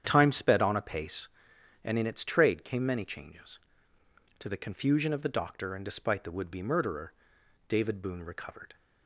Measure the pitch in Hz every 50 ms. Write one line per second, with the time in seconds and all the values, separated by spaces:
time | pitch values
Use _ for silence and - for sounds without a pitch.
0 | - - - 147 143 147 135 - - - 113 98 104 98 104 101 - - - 80
1 | 78 78 - - - - _ _ _ _ - - - _ _ _ - 110 110 117
2 | 113 113 107 - - - - 170 160 123 87 - - - - 123 127 135 127 117
3 | 95 - - - - 82 82 - - - - - _ _ _ _ _ _ _ _
4 | _ _ _ _ _ _ _ _ - 104 98 - - 113 98 - - 139 143 151
5 | 147 156 151 139 147 - - 107 85 85 - - 95 92 95 95 98 101 - -
6 | _ 113 107 95 - - 85 95 92 85 95 92 92 113 151 175 143 104 80 73
7 | 80 - _ _ _ _ _ _ _ _ _ _ _ _ 110 107 110 110 104 95
8 | 92 95 90 87 85 85 85 - - - - - - _ - _ _ _ _ _
9 | _